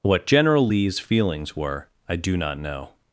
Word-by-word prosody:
What 95 -2 +2
General 145 -2 +5
Lee's 100 -4 0
feelings 90 -11 -1
were 70 -2 -6 0.2
I 85 - -3
do 90 +2 -2
not 75 -4 -3
know. 70 -2 -9
90 Hz, 175 wpm, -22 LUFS, 75-105 Hz, 0.2 s, General